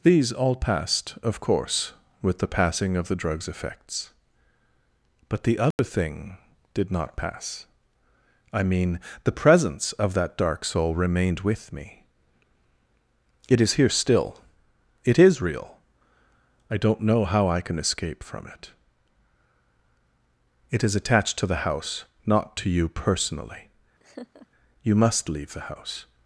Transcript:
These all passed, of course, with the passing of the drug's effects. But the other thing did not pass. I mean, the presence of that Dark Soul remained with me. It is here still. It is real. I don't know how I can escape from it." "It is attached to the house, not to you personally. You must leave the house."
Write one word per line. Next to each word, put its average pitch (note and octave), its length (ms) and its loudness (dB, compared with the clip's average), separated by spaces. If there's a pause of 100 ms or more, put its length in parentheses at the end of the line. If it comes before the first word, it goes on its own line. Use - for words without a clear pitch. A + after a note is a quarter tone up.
These D#3 280 6
all B2+ 240 0
passed, - 640 -2
of - 180 -2
course, - 540 -2 (300)
with F#2 160 0
the F#2+ 80 0
passing F#2 500 0
of F2 100 -2
the F#2+ 80 -2
drug's E2 320 -4
effects. - 640 -12 (1160)
But - 140 -4
the A#2 160 2
other C3 240 0
thing D#2+ 540 -4 (360)
did F#2+ 160 -2
not F2 260 -4
pass. - 520 -8 (840)
I G#2 120 0
mean, F2+ 360 0 (260)
the A#2 60 2
presence D3 600 2
of G2+ 200 -2
that F2+ 240 -2
Dark E2 280 0
Soul E2 300 0
remained F2+ 460 0
with G#2 300 -4
me. - 360 -16 (1400)
It A#2+ 140 4
is G#2+ 120 4
here C3+ 160 4
still. - 520 2 (600)
It B2 160 4
is F3+ 220 8
real. D#2+ 360 -6 (920)
I A2+ 80 -2
don't G#2+ 240 0
know A2 240 4
how G2 220 2
I F2 140 0
can E2+ 160 -6
escape - 460 -6
from - 240 -14
it." - 240 -20 (2000)
"It A#2+ 120 0
is G#2+ 120 0
attached G#2+ 440 2
to - 80 0
the F2+ 160 -2
house, - 420 -6 (200)
not G#2+ 320 0
to G2 140 -2
you E2+ 180 2
personally. - 800 -4 (1120)
You G#2+ 140 2
must A2+ 340 2
leave D2 240 -10
the - 160 -12
house." - 380 -14 (200)